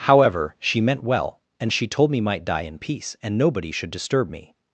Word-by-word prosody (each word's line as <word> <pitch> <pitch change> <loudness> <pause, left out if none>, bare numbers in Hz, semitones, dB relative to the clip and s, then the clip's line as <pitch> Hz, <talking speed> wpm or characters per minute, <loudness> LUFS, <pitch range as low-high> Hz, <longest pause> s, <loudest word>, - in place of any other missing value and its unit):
However, 135 - +6
she 115 - +2
meant 130 +4 +1
well, 125 +2 -1 0.2
and 115 -1 -2
she 120 - +2
told 140 +9 +3
me 135 -4 0
might 100 -5 -1
die 80 -1 -2
in 80 -1 -12
peace 150 -4 -6
and 105 -1 -3
nobody 130 - +1
should - - -5
disturb - - -1
me. - - -15
115 Hz, 215 wpm, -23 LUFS, 90-135 Hz, 0.2 s, However